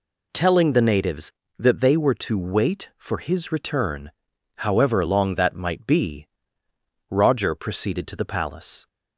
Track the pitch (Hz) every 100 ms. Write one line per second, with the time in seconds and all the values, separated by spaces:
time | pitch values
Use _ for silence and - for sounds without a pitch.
0 | _ _ _ - 185 180 165 127 117 101
1 | 90 73 - _ _ - 117 90 127 160
2 | 147 120 - 107 90 101 123 196 - _
3 | - - - 180 - 156 - 143 95 71
4 | 73 _ _ _ _ - 107 101 131 107
5 | 82 98 98 92 90 82 90 80 - 165
6 | 92 73 - _ _ _ _ _ _ _
7 | _ 98 104 127 98 78 - - 101 87
8 | 76 90 101 98 78 78 - - - _
9 | _